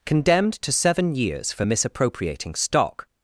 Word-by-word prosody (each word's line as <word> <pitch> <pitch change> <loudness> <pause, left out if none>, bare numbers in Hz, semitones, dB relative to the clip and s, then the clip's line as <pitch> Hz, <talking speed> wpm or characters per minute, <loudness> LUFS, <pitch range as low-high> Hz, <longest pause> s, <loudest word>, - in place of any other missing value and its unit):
Condemned 175 +7 +3
to 145 - -4
seven 175 +4 +2
years 120 -7 -3
for 100 - -4
misappropriating 110 +1 -2
stock! - - 0
155 Hz, 130 wpm, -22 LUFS, 125-175 Hz, -, Condemned